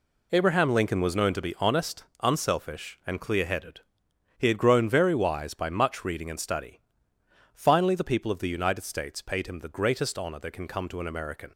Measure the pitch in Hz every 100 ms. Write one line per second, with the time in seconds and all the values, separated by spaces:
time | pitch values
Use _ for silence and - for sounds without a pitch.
0 | _ _ _ 175 180 170 151 117 107 95
1 | 90 92 101 92 87 - 98 147 - -
2 | - _ 117 151 - 82 - 76 - -
3 | - 92 - 104 85 90 - - _ _
4 | _ _ _ _ 123 107 120 123 113 131
5 | 180 147 92 76 76 - 82 92 131 -
6 | 95 80 80 78 - 82 65 - _ _
7 | _ _ _ _ _ _ - 160 185 185
8 | 170 120 110 95 92 85 90 98 - -
9 | 73 - - 95 92 87 78 85 107 127
10 | 139 - 87 76 85 - 85 98 90 90
11 | 85 80 76 78 69